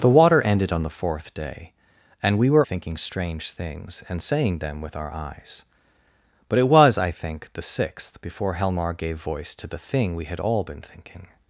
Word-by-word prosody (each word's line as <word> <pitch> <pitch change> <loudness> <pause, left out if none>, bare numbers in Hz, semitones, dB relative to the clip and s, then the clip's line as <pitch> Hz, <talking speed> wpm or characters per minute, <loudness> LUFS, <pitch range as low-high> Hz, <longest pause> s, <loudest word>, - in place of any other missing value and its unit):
The 125 - +7
water 160 +4 +9
ended 100 -3 +1
on 85 - -1
the 80 - -3
fourth 80 0 -6
day, 75 -4 -10 0.5
and 100 +1 +3
we 125 +3 +5
were 150 -1 +6
thinking 90 - -6
strange 80 0 -3
things 80 -4 -8
and 85 -3 -5
saying 115 - +1
them 75 0 -7
with 80 -1 -11
our 75 -1 -7
eyes; 75 -3 -10 0.8
but - - +2
it 125 - +6
was, 150 -3 +9
I 90 -1 0
think, 80 -2 -10
the - - -9
sixth - - -3
before 95 -3 -4
Helmar 85 -2 -2
gave 80 -1 -6
voice 80 - -6
to - - -7
the - - -9
thing 115 -11 -2
we 85 -1 -6
had 80 +1 -8
all 105 +1 0
been 75 -2 -13
thinking. - - -19
85 Hz, 200 wpm, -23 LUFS, 80-105 Hz, 0.8 s, water